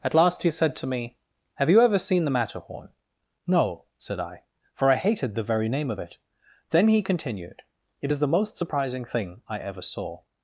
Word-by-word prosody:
At -, -, -1 dB
last 175 Hz, +2 st, +5 dB
he 175 Hz, -, +3 dB
said 160 Hz, -3 st, +2 dB
to -, -, -4 dB
me: 120 Hz, -2 st, -4 dB, 0.4 s
"Have 140 Hz, -, 0 dB
you 205 Hz, +6 st, +9 dB
ever 230 Hz, -5 st, +5 dB
seen 180 Hz, -2 st, +3 dB
the 145 Hz, -, 0 dB
Matterhorn?" 120 Hz, -5 st, -4 dB, 0.6 s
"No," -, -, +1 dB
said -, -, -2 dB
I; -, -, -8 dB, 0.3 s
for 135 Hz, -, +2 dB
I 135 Hz, -, +7 dB
hated 140 Hz, -, -1 dB
the 115 Hz, -, -2 dB
very 110 Hz, 0 st, -1 dB
name 140 Hz, +3 st, -2 dB
of -, -, -5 dB
it. -, -, -10 dB, 0.5 s
Then 170 Hz, +6 st, +5 dB
he 220 Hz, -1 st, +4 dB
continued: 130 Hz, -, -4 dB, 0.4 s
"It 145 Hz, +1 st, 0 dB
is 145 Hz, -, +1 dB
the 145 Hz, -, +2 dB
most 195 Hz, +9 st, +1 dB
surprising 135 Hz, -7 st, -2 dB
thing 110 Hz, -3 st, -5 dB
I 105 Hz, -1 st, -5 dB
ever 100 Hz, -2 st, -9 dB
saw." -, -, -5 dB
140 Hz, 200 wpm, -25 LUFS, 120-175 Hz, 0.6 s, you